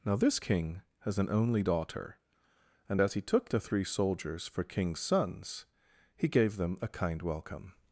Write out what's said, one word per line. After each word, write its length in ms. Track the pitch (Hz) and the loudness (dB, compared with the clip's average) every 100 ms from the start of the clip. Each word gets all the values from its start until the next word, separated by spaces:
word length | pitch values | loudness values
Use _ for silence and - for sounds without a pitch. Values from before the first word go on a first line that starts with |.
Now 120 | 104 | 2
this 240 | 101 254 - | 4 2 2
king 460 | - 92 80 90 _ _ | 0 0 0 -8 _ _
has 180 | - 101 | -4 0
an 100 | 98 | 2
only 340 | 107 117 113 | 2 4 2
daughter, 600 | 98 85 82 - - - _ _ _ _ _ _ - | 2 0 -2 -8 -10 -16 _ _ _ _ _ _ -4
and 120 | 98 | 2
as 140 | 98 | 2
he 80 | 104 | 0
took 280 | - - - | 2 0 2
the 100 | 113 | -2
three 240 | - 101 | 0 0
soldiers 640 | 95 - 98 90 76 85 - | 0 0 0 0 -4 -8 -8
for 160 | - | -6
kings' 360 | 90 - 90 80 | -4 -2 -2 -2
sons, 640 | - 190 98 - 98 - - _ _ _ _ _ | 0 2 0 -6 -12 -14 -16 _ _ _ _ _
he 100 | 165 | 2
gave 300 | 131 110 104 | 4 4 2
them 200 | 87 95 | -2 -2
a 60 | 113 | -6
kind 340 | - 90 80 | -4 -4 -2
welcome. 540 | 85 80 - 78 92 - _ | -4 -6 -8 -12 -12 -20 _